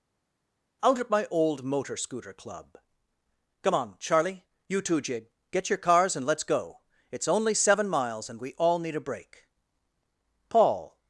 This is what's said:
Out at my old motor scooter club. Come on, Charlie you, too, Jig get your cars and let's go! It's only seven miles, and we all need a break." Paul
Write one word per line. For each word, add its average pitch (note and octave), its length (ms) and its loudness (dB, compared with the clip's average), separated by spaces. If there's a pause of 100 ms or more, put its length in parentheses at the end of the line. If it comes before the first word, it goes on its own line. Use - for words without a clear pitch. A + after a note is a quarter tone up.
(840)
Out A#3+ 160 4
at A#3 120 -6
my G#3+ 200 0
old D#3+ 320 0
motor C3 340 -4
scooter G#2 360 -10
club. F2 440 -16 (840)
Come F#3 120 2
on, A#2+ 240 -4
Charlie F3 460 0 (220)
you, G3 140 -2
too, E3+ 200 0
Jig A#2 260 -6 (240)
get F3+ 180 -2
your F#3+ 100 0
cars F3 380 4
and C3 80 -6
let's D3+ 200 -2
go! G#2 340 -2 (320)
It's - 180 -6
only G#3+ 260 2
seven G3+ 340 2
miles, B2 420 -4
and A#2 100 -12
we C3 160 -10
all E3+ 220 2
need E3 160 -6
a C#3+ 120 -6
break." - 380 -10 (1040)
Paul A#2 480 2 (120)